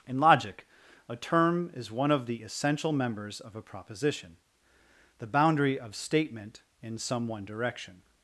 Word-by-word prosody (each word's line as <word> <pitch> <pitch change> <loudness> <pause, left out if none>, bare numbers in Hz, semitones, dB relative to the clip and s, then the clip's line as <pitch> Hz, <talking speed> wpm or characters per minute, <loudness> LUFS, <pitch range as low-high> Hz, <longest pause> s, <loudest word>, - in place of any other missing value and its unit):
In 130 0 -5
logic 135 - +5 0.4
a 115 - -7
term 170 +6 +2
is 120 -4 -11
one 135 +6 0
of 145 -4 +2
the 120 -1 -6
essential 145 +7 -2
members 105 -7 -4
of 110 -1 -18
a 110 - -11
proposition, 105 - -6 0.8
the 120 - -11
boundary 145 +1 +3
of 115 -5 -14
statement 115 -7 -3 0.2
in 115 -1 -10
some 120 +2 -3
one 110 -3 -8
direction. 105 -4 -7
120 Hz, 155 wpm, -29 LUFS, 110-145 Hz, 0.8 s, logic